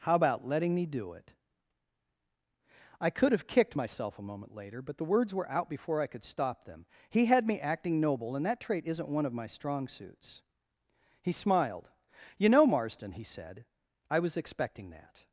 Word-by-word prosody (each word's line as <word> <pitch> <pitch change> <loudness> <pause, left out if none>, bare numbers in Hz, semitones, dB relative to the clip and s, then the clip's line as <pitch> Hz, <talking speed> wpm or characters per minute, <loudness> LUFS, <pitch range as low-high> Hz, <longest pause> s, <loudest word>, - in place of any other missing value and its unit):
"How 165 0 +3
about 160 -6 +2
letting 160 +5 +1
me 175 0 0
do 120 - -7
it?" - - -21 1.7
I 165 - +1
could 265 +9 +3
have 220 - +1
kicked 240 -4 +3
myself 105 -3 -5
a 100 -1 -12
moment 100 +3 -13
later, 105 +4 -12
but 145 +2 -10
the 160 - -4
words 210 +4 +2
were 185 -1 -3
out 175 +1 -2
before 155 +1 -3
I 145 - -1
could 120 -4 -14
stop - - -4
them. 80 +1 -18 0.2
He 230 +2 +4
had 250 -1 +5
me 215 -3 0
acting 160 +2 -1
noble, 135 -5 0
and 140 - -2
that 235 +4 -1
trait 185 -8 -3
isn't 165 -1 -5
one 150 +1 0
of 135 - -4
my 115 -1 -6
strong 140 +2 -5
suits. - - -15 0.8
He 180 - -2
smiled. 190 -1 0 0.5
"You 210 - +5
know, 280 +7 +9
Marsden," 110 - 0
he 115 +3 -12
said, 95 - -13 0.4
"I 160 +2 +3
was 170 -1 -2
expecting 110 - -5
that." 80 -1 -23
155 Hz, 190 wpm, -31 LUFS, 120-180 Hz, 1.7 s, know